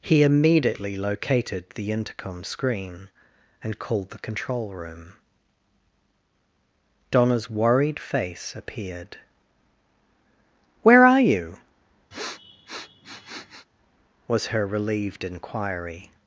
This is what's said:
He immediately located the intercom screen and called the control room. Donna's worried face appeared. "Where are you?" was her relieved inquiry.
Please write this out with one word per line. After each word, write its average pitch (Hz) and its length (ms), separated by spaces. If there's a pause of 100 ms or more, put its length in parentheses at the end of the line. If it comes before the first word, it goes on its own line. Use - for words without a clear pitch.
He 151 220
immediately 143 720
located 101 680 (100)
the 107 160
intercom 104 520
screen 95 640 (540)
and 110 160
called 101 300
the - 80
control 113 540
room. 85 420 (2000)
Donna's 123 380
worried 120 500
face - 560
appeared. 92 600 (1600)
"Where 247 240
are 262 160
you?" 92 380 (2750)
was 117 200
her 107 200
relieved 104 580
inquiry. 90 880 (160)